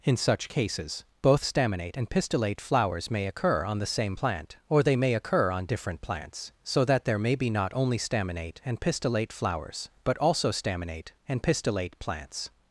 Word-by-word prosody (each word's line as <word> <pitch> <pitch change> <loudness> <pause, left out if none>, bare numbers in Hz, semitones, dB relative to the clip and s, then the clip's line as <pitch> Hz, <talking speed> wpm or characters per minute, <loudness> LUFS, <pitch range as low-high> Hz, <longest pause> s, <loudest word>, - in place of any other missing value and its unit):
In 135 -5 +4
such - - +2
cases - - -3 0.2
both 135 +1 +6
staminate 95 - 0
and 120 -4 -3
pistillate 110 - 0
flowers 85 0 +1
may 100 -3 -1
occur 180 - +1
on 105 +1 -2
the 105 - -3
same 105 -6 -1
plant, - - -3
or 150 -2 +6
they 140 -3 +5
may 125 -1 +3
occur 95 -3 +2
on 90 0 -3
different - - -5
plants, - - -7
so 135 - +3
that 135 -1 +3
there 110 -4 +2
may 115 +6 +2
be 130 -3 0
not 100 -4 0
only 130 -2 +2
staminate 90 -8 -3
and 120 -3 -4
pistillate 120 -10 0
flowers, - - -4 0.2
but - - +1
also - - +3
staminate 85 -3 -4
and 130 -4 -3
pistillate 105 - 0
plants. - - -6
110 Hz, 180 wpm, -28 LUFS, 95-130 Hz, 0.2 s, both